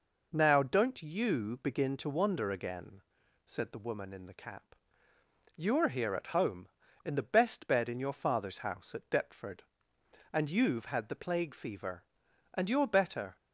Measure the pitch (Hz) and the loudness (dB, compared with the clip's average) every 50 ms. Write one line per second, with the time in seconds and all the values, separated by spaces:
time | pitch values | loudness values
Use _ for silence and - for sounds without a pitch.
0 | _ _ _ _ _ _ - 156 156 151 147 143 135 131 - 190 226 262 254 - | _ _ _ _ _ _ 2 4 6 8 8 6 6 6 4 4 4 4 0 -6
1 | 160 151 160 202 240 233 170 123 104 104 123 131 - 147 - - 139 135 139 135 | -10 -8 -4 -2 0 2 2 2 0 -2 -4 -2 -4 -4 0 0 0 0 0 -2
2 | - 151 135 156 196 208 190 139 110 98 98 92 - 92 90 87 92 - 92 98 | -4 -4 0 0 0 0 2 0 0 -2 -2 -2 -4 -6 -6 -6 -10 -12 -18 -20
3 | _ _ _ _ _ _ _ _ _ - - - 117 107 - 113 101 117 110 104 | _ _ _ _ _ _ _ _ _ -10 -6 -6 -6 -6 -8 -8 -6 -6 -6 -6
4 | 98 95 98 95 92 90 92 - - 117 101 98 _ _ - _ _ _ _ _ | -6 -8 -10 -12 -12 -14 -16 -14 -14 -12 -14 -14 _ _ -20 _ _ _ _ _
5 | _ _ _ _ _ _ _ _ _ _ _ - 156 196 254 311 339 262 123 131 | _ _ _ _ _ _ _ _ _ _ _ -6 -2 0 0 2 0 0 0 0
6 | 117 107 95 - - - - 170 190 131 92 87 92 - _ _ _ _ _ _ | 0 0 -2 -2 -4 0 0 2 2 2 -2 -6 -14 -16 _ _ _ _ _ _
7 | _ - 147 139 113 _ - 214 240 233 - - - - 139 120 117 120 120 123 | _ -4 -2 -2 -2 _ 4 4 4 4 -2 -10 0 2 2 2 2 0 -4 -4
8 | 131 139 139 - - 156 127 110 98 95 - - - 104 95 - - - - - | -4 -4 -6 0 0 2 2 2 0 -4 -8 -6 -6 -6 -6 -6 -10 -10 -12 -12
9 | _ _ - 139 - _ - - - 101 92 - _ _ _ _ _ _ _ _ | _ _ 0 0 0 _ -12 -12 -12 -12 -12 -12 _ _ _ _ _ _ _ _
10 | _ _ - - - _ - 156 156 143 165 214 262 202 131 117 - - 143 123 | _ _ -20 -20 -18 _ 0 0 0 2 2 4 4 4 2 0 -2 -2 -2 -2
11 | 110 - 139 _ - 180 175 175 175 147 - - - 127 104 95 - 95 90 85 | -2 -2 -10 _ -4 -2 -2 -2 -2 -4 -6 -8 -8 -8 -8 -4 -6 -6 -6 -6
12 | _ _ _ _ _ _ _ _ _ _ - - 185 185 240 285 285 226 - 196 | _ _ _ _ _ _ _ _ _ _ -4 -2 0 0 2 2 2 4 4 4
13 | 185 - - 135 104 92 - _ _ _ | 4 4 -4 -6 -6 -6 -10 _ _ _